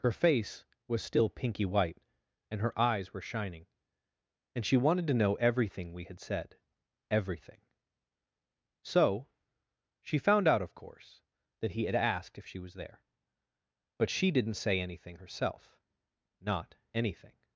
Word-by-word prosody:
Her 125 - +3
face 130 - +2 0.2
was 115 -1 -1
still 115 -2 +3
pinky 110 -4 -2
white, 95 -3 +1 0.5
and 105 - -5
her 115 +2 -1
eyes 115 -5 +2
were 95 - -8
shining; 95 -8 -6 0.9
and 120 - -3
she 130 +4 +4
wanted 170 +3 +4
to 135 -7 +3
know 100 -1 +4
everything 115 -8 +1
we 90 0 -9
had 90 0 -15
said - - -5 0.5
everything. 95 -5 -2 1.2
So 105 +8 +3 0.7
she 150 - -1
found 205 +3 +5
out, 110 - +6
of 90 - -8
course, - - -19 0.4
that - - -2
he - - -2
had - - -1
asked - - 0
if - - -13
she 95 - -10
was 90 0 -13
there. - - -13 0.9
But - - +2
she 190 0 +3
didn't 115 -7 +1
say 95 -4 +2
anything 90 -1 -8
herself, 95 +1 -6 0.6
not - - -4 0.2
anything. 115 -6 -3
105 Hz, 145 wpm, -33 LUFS, 95-120 Hz, 1.2 s, out